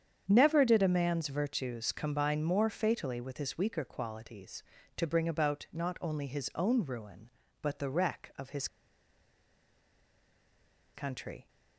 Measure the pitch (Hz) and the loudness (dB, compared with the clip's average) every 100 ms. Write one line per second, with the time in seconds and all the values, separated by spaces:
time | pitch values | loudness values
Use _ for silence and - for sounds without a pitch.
0 | _ _ - 208 302 311 247 220 190 180 | _ _ 4 6 8 6 6 6 4 4
1 | 170 170 147 139 143 - 127 120 - - | 2 0 -2 -2 -2 -2 -4 -4 -4 -2
2 | 151 147 147 151 160 185 220 - 220 233 | -2 0 0 0 2 2 2 2 0 0
3 | 135 120 123 131 143 - 214 170 131 - | -2 -4 -6 -4 -6 0 -2 0 -6 -4
4 | 117 110 113 107 95 - - - - - | -6 -6 -10 -14 -12 -14 -16 -20 -16 -4
5 | 160 165 165 160 147 147 - 160 175 175 | 0 2 2 2 0 0 -6 -4 -4 -2
6 | 160 156 143 139 131 - 190 254 139 120 | -4 -4 -4 -4 -4 -2 2 2 0 -6
7 | 104 95 113 _ _ _ 147 - 139 143 | -8 -16 -20 _ _ _ -6 -2 -2 0
8 | 180 - - - 135 147 - _ _ _ | 0 -2 -14 -12 -8 -6 -6 _ _ _
9 | _ _ _ _ _ _ _ _ _ _ | _ _ _ _ _ _ _ _ _ _
10 | _ _ _ _ _ _ _ _ _ - | _ _ _ _ _ _ _ _ _ -8
11 | 139 127 - 76 - _ _ | -6 -6 -8 -12 -16 _ _